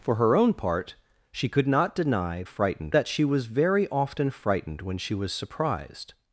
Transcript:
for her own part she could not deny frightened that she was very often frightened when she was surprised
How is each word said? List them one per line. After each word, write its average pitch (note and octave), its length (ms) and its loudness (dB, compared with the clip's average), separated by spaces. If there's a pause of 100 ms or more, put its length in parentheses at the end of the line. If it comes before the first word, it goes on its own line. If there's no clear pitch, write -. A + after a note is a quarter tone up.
for A#2+ 140 0
her A2+ 200 4
own A3+ 200 4
part F2 400 -4 (360)
she - 160 -4
could C#3 200 2
not D3 260 2
deny F#2 500 0
frightened F#2 540 0
that C#3+ 160 4
she - 180 0
was C#3 220 0
very E3+ 420 2
often C#3 400 -2
frightened E2 540 -2
when F#2+ 160 -4
she - 160 -4
was G2 180 -4
surprised G2+ 800 -6 (200)